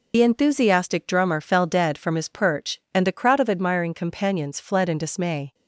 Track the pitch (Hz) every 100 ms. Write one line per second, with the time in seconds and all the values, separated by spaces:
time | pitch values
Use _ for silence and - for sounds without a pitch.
0 | _ 226 240 233 294 285 226 180 180 175
1 | - 185 185 156 - 185 175 180 165 147
2 | 175 160 - - 196 147 - - _ 196
3 | 185 - 240 277 226 185 180 180 170 165
4 | 170 - 196 190 143 - - 190 180 156
5 | 156 - 175 151 139 _